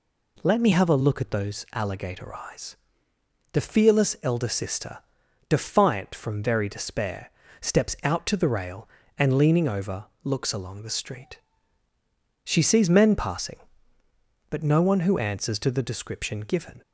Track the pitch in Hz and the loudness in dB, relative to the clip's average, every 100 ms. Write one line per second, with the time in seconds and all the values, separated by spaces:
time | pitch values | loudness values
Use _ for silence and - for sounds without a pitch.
0 | _ _ _ _ 165 233 233 175 175 143 | _ _ _ _ 0 4 4 4 4 4
1 | 139 - - 104 101 101 - 120 104 98 | 4 0 -4 -4 -4 -8 -10 -6 -4 -4
2 | 92 90 - - - - - - _ _ | -8 -10 -12 -14 -14 -16 -16 -18 _ _
3 | _ _ _ _ _ 147 - 220 220 214 | _ _ _ _ _ -4 0 4 6 6
4 | 208 - 139 120 120 - 101 - - - | 0 -2 -4 -2 -2 -4 -6 -8 -10 -14
5 | _ _ _ _ _ 147 - - 196 104 | _ _ _ _ _ -2 2 4 4 2
6 | - - 120 104 113 113 104 113 - - | -6 -12 -8 -4 -2 0 -2 -6 -10 -6
7 | 101 98 104 _ _ - - 151 - - | -6 -8 -16 _ _ -12 0 0 0 -4
8 | 143 170 - 190 156 107 90 95 - _ | -2 -2 -2 0 0 0 -6 -12 -16 _
9 | _ - 139 131 151 165 151 101 98 95 | _ 0 2 4 4 4 2 -2 -4 -8
10 | - _ 139 135 - 107 90 101 110 - | -10 _ -6 -4 -4 -8 -10 -14 -8 -8
11 | - 127 131 - _ _ _ _ _ _ | -8 -16 -16 -20 _ _ _ _ _ _
12 | _ _ _ _ - - 151 226 180 180 | _ _ _ _ -2 0 4 4 6 6
13 | 220 208 98 87 - - - _ _ _ | 6 4 -2 -6 -10 -14 -20 _ _ _
14 | _ _ _ _ _ 151 151 151 180 196 | _ _ _ _ _ -4 2 4 4 2
15 | 170 175 104 101 - 107 139 127 120 113 | 2 0 0 -4 -4 -2 -2 -2 -4 -8
16 | - 101 - 107 104 175 - - _ | -8 -8 -6 -8 -4 -4 -4 -20 _